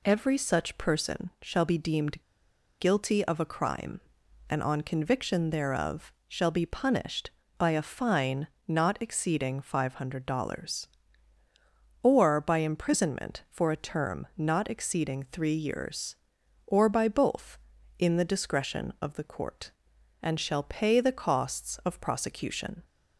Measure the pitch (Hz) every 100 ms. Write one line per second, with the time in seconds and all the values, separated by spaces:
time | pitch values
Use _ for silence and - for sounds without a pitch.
0 | 196 214 269 269 - 175 - - - 156
1 | - - 180 _ - 175 165 170 165 156
2 | 147 - _ _ _ _ _ _ 180 202
3 | - 208 - 160 160 - 120 65 - -
4 | _ _ _ - - 151 143 147 151 160
5 | 156 262 - 180 160 156 139 131 76 -
6 | - _ _ - 170 170 170 - 269 233
7 | - - - _ _ _ 170 156 - -
8 | 247 175 131 135 156 _ - 160 165 208
9 | 226 - 185 151 131 135 - 139 131 -
10 | 131 131 131 127 95 50 - - - _
11 | _ _ _ _ _ _ _ _ _ _
12 | 247 269 165 151 147 160 156 156 - 302
13 | 165 123 - - - - 165 156 - 165
14 | 135 82 - - 156 165 214 - - 180
15 | 147 135 135 - 156 156 151 - - -
16 | - - _ _ _ _ - 202 214 226
17 | 220 247 262 - - - - - - -
18 | 175 170 175 196 - 143 135 - - -
19 | - - - - 64 _ - _ _ _
20 | _ _ 165 160 - 147 143 - 214 240
21 | 254 254 - 131 127 - - - - -
22 | - 127 131 - 127 - - 170 - _
23 | _